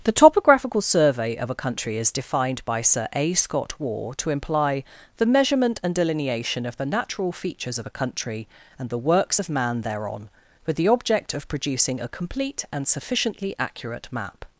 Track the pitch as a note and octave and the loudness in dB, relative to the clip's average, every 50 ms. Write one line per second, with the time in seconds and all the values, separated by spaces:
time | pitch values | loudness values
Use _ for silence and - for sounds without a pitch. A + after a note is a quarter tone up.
0 | - A3+ A3 - D4 D#4 - G4+ - D#4 C#4 C4 - A#3+ - G#3+ G3 - - F3 | 0 2 6 10 10 10 8 8 6 6 6 6 4 -2 -2 0 2 4 4 6
1 | D3+ D3 B2+ A#2+ A2+ A2+ A2+ - A#2+ A#2 B2+ - - C3 A#2 - - A#2 G#2+ A2 | 6 6 4 2 -2 -4 -2 -4 -4 -6 -6 -4 -4 -4 -4 -4 -6 -4 -4 0
2 | A2+ - - C#3 B2+ - - C#3 B2+ C3 C3 - - - A2+ A#2 A#2 - - B2+ | 0 0 0 0 -4 -2 0 0 0 0 -2 -4 -4 -4 -4 0 2 2 2 2
3 | A2 - - C#3 D3 E3 F3+ - - - - C#3+ A#2+ - - - D3+ B2 A2+ G#2+ | 0 -4 -2 -2 -2 0 2 2 2 2 0 -4 -4 -4 -8 -6 -6 -6 -4 -4
4 | G#2+ A2 C3 - - D#3+ D3 C#3+ - - D#3 D3+ D3 C#3+ C#3 C#3 - - - - | -6 -8 -8 -4 -4 -2 -2 -2 -2 -2 0 0 2 2 0 -2 -6 -10 -20 -20
5 | - _ _ - A3+ A3+ B3+ C#4 C4+ - C#4+ C4 B3 A#3 A#3 - - F3+ F3 F3+ | -20 _ _ 0 2 4 6 4 4 4 2 2 2 2 0 -2 -4 -2 0 2
6 | E3+ D#3+ D#3+ D#3 C#3+ C3 A#2+ A#2 A#2+ - - B2 A#2+ B2 - - C#3 C#3 F3+ A3+ | 2 2 0 0 -2 -2 -2 -2 -4 -4 -4 -4 -4 -6 -4 -4 -4 -2 -2 -4
7 | - - - - F#3+ F3+ F3 - - F#3 - _ - B2+ A#2+ A#2+ G#2+ - _ - | -4 -4 -6 -4 -4 -4 -4 -4 -8 -8 -8 _ -8 -6 -6 -6 -8 -10 _ -4
8 | C3 B2 - - - B2 A2 A2 G#2+ _ - - - - _ - C3 A#2 B2 A#2+ | -4 -4 -4 -6 -6 -6 -6 -8 -8 _ -18 -20 -20 -20 _ -10 -6 -4 -4 -2
9 | A#2+ D3+ E3+ F#3+ - _ - - F#3+ - D3+ C#3 B2 A#2+ A#2+ A#2 A2 A#2 G#2+ G#2 | 2 2 2 2 2 _ 0 0 0 0 -2 0 0 0 -2 -2 -2 -4 -4 -4
10 | G#2+ G2+ G#2+ A2 G#2+ - _ _ _ _ _ _ _ - D3+ D#3+ E3 G3+ A#3+ A#3+ | -4 -6 -6 -8 -12 -16 _ _ _ _ _ _ _ -4 -2 2 4 4 4 2
11 | - - A3 G3 - - - C#3 - - - C#3+ - C#3+ C3+ B2 - - B2+ A#2+ | 2 0 0 0 0 -4 -8 -8 -6 -6 -6 -4 -2 -4 0 0 0 0 -2 -6
12 | - - - - F3 F3 - C4 C4+ C#4 - - - _ - C#3+ C#3 - - D#3 | -6 -10 -8 -8 -8 -6 -4 -4 -4 -4 -6 -10 -10 _ -8 -4 0 0 0 0
13 | - - B3+ - - A#3 - - G3 G3 - - - - _ - - A#2 A#2 A#2+ | 0 -4 -4 -2 -2 -2 -4 -4 -8 -8 -4 -6 -6 -6 _ -12 -10 -10 -10 -10
14 | - - B2+ A#2+ G2+ F2+ - _ - - _ | -12 -10 -8 -8 -8 -8 -12 _ -20 -18 _